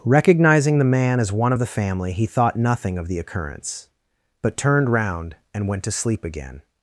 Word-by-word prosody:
Recognizing 150 +1 +5
the 140 - +4
man 130 -1 +2
as 110 -5 -1
one 120 +5 +1
of 130 - +1
the 125 - -1
family, 95 -4 -4
he 110 +4 -1
thought 120 +1 +1
nothing 115 -6 -1
of 85 0 -8
the 90 -2 -4
occurrence, 85 -4 -9 0.5
but - - -3
turned 140 -3 +2
round 85 -8 -2 0.2
and 105 -1 -5
went 100 -1 -4
to 110 - -4
sleep 110 +1 -2
again. 75 -5 -11
110 Hz, 195 wpm, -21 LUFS, 90-130 Hz, 0.5 s, Recognizing